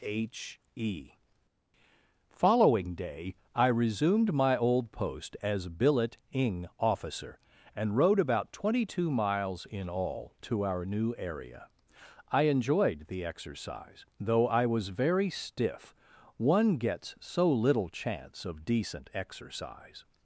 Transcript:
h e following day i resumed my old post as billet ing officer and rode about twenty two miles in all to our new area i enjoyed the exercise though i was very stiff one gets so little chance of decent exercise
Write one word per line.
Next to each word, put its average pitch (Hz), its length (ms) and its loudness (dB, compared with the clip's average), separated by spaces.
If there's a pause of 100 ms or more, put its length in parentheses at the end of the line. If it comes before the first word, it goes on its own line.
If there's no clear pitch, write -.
h 107 580 -6 (160)
e 98 360 -4 (1160)
following 143 680 4
day 85 400 -8 (180)
i 120 140 4
resumed 135 680 2
my 135 240 4
old 120 340 2
post - 500 -6
as 101 260 -2
billet 117 500 2 (140)
ing 104 340 -2 (140)
officer - 580 -2 (380)
and 104 200 -2
rode 185 240 4
about 127 320 0
twenty 226 400 -2
two 170 200 0
miles 101 560 -2
in 95 220 -6
all 85 440 -4 (100)
to 104 200 0
our 92 220 -2
new 107 320 -2
area 73 500 -8 (600)
i 139 140 4
enjoyed 135 640 2
the 92 160 -4
exercise - 840 -10 (140)
though 113 280 4
i 117 180 2
was 113 240 0
very 175 400 0
stiff - 640 -6 (440)
one 180 400 4
gets 110 420 -4
so 175 320 0
little 117 380 2
chance - 540 -8
of 80 220 -8
decent 107 480 -2
exercise - 920 -12 (200)